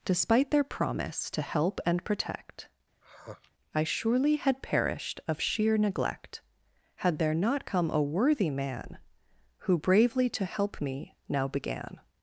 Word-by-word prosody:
Despite 225 - +3
their 295 -1 +4
promise 280 - -3
to - - -3
help 170 +5 -1
and 175 +1 +1
protect, 210 -2 -5 1.0
I 155 0 +2
surely 250 - +2
had 270 -3 0
perished - - -1
of - - -2
sheer 220 0 +2
neglect, 210 -2 -2 0.5
Had 175 -4 0
there 155 -1 +1
not 235 - +1
come 175 -4 0
a 150 - +2
worthy 195 - +2
man, 135 -2 -5 0.6
Who 180 -2 +2
bravely 230 - +4
to 200 - -2
help 200 0 -3
me 140 -1 -6
now 135 -1 0
began. 135 - -5
185 Hz, 135 wpm, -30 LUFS, 155-235 Hz, 1.0 s, their